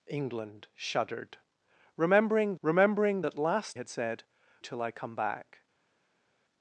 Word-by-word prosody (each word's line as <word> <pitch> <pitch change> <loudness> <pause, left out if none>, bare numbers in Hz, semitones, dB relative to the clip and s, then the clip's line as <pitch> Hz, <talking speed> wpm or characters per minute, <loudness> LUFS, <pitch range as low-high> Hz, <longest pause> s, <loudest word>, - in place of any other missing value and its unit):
England 115 -8 -7
shuddered, - - -4 0.6
remembering 205 +4 +4
remembering 200 +4 +4
that 150 -3 -3
last 165 +2 -1
had 125 - -10
said, 115 -2 -5 0.4
"Till 120 - -9
I 115 0 -3
come 115 0 -11
back." - - -5
155 Hz, 110 wpm, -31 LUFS, -, 0.6 s, remembering